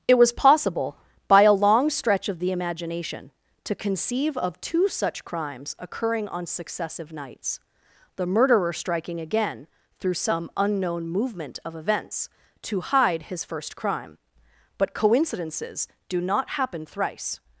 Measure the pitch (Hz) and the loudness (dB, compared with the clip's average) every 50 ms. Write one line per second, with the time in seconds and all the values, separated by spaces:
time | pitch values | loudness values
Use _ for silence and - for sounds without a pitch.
0 | _ - 254 240 240 233 240 - - 269 294 311 - 180 160 160 131 143 - _ | _ 6 8 8 8 6 6 6 6 6 6 8 4 -2 -2 -2 -4 -4 -6 _
1 | _ _ _ _ _ _ 196 196 208 214 208 190 202 202 214 240 277 302 - - | _ _ _ _ _ _ 8 10 10 8 8 6 6 6 6 6 4 2 -2 0
2 | - 240 202 190 - - 185 160 175 185 185 180 180 175 170 156 170 165 170 170 | 0 2 0 2 0 -6 -6 -4 -4 -2 -2 -2 -2 -4 -4 -6 -6 -6 -6 -6
3 | 165 - - 117 82 - _ _ _ _ _ _ _ - 208 - - 202 196 - | -6 -8 -10 -10 -12 -18 _ _ _ _ _ _ _ -6 -6 -4 -2 -2 -2 -2
4 | - - 240 254 285 311 277 - - 180 170 _ - - - 330 370 403 - - | -4 -4 -2 -2 -2 -2 -2 -2 -4 -4 -4 _ -8 -2 2 2 2 2 0 -2
5 | 208 175 - - _ - - 165 156 143 139 123 143 - - - - - - - | -2 -4 -4 -6 _ -8 -6 -4 -4 -6 -8 -10 -12 -12 -12 -12 -12 -12 -8 -4
6 | 233 226 226 220 208 - - 175 175 - - - 165 - - - 175 160 - - | -2 -2 -2 -2 -4 -4 -6 -8 -6 -6 -8 -10 -10 -10 -8 -8 -8 -8 -8 -10
7 | 160 151 160 151 139 131 - _ - - - - _ _ _ _ _ _ _ _ | -10 -10 -10 -10 -10 -12 -12 _ -8 -8 -8 -8 _ _ _ _ _ _ _ _
8 | _ _ _ - 180 180 190 214 240 240 247 208 175 170 160 - - - 170 165 | _ _ _ -4 -2 0 2 2 4 4 4 2 2 0 -4 -4 -4 -4 -4 -4
9 | 165 - 170 170 160 156 196 220 220 170 131 110 151 _ _ _ _ _ _ _ | -4 -6 -8 -8 -6 -2 -2 -2 -2 -2 -6 -10 -14 _ _ _ _ _ _ _
10 | - 185 175 - - 190 170 165 170 - _ - 196 208 208 196 190 175 170 170 | -2 -2 -2 -2 -2 -2 -2 -2 -4 -6 _ -2 0 0 0 0 -2 -2 -4 -4
11 | 165 165 170 190 247 262 214 175 156 131 - - _ 165 165 160 156 185 214 175 | -4 -2 -2 -2 -2 -2 -4 -8 -10 -10 -12 -12 _ -10 -10 -6 -2 -2 -2 -2
12 | 110 - - - - - _ _ _ _ _ _ - - 214 190 165 - - 269 | -2 -8 -10 -10 -10 -10 _ _ _ _ _ _ -8 -6 -4 -4 -2 0 2 2
13 | 247 190 175 165 160 - 185 - - _ 165 151 - - - - - 208 175 135 | 4 2 0 -2 -6 -8 -10 -10 -8 _ -8 -8 -8 -10 -12 -4 -4 -2 -2 -4
14 | 120 82 76 _ _ _ _ _ _ _ _ _ _ _ _ _ 196 - _ - | -6 -12 -18 _ _ _ _ _ _ _ _ _ _ _ _ _ -2 -2 _ 2
15 | 220 208 220 269 320 - - 180 170 160 - - 123 92 90 - - _ _ _ | 4 4 6 4 4 0 -2 -6 -6 -6 -6 -8 -10 -10 -8 -8 -10 _ _ _
16 | _ _ 185 175 175 180 196 240 - - - - 262 254 - 160 156 - - 196 | _ _ -4 -2 0 0 0 0 -2 -4 -4 -4 -4 -4 -4 -10 -10 -10 -4 -2
17 | 196 147 - - - - - - _ _ _ _ | -2 -2 -2 -8 -10 -10 -10 -10 _ _ _ _